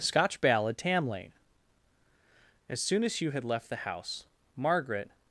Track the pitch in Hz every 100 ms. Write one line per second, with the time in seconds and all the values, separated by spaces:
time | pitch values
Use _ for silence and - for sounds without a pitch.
0 | - - 190 - 139 113 110 117 180 185
1 | 135 98 92 _ _ _ _ _ _ _
2 | _ _ _ _ - _ - 123 - 196
3 | 233 - 160 139 120 117 - 117 104 87
4 | - - - _ _ - 143 175 127 101
5 | - _ _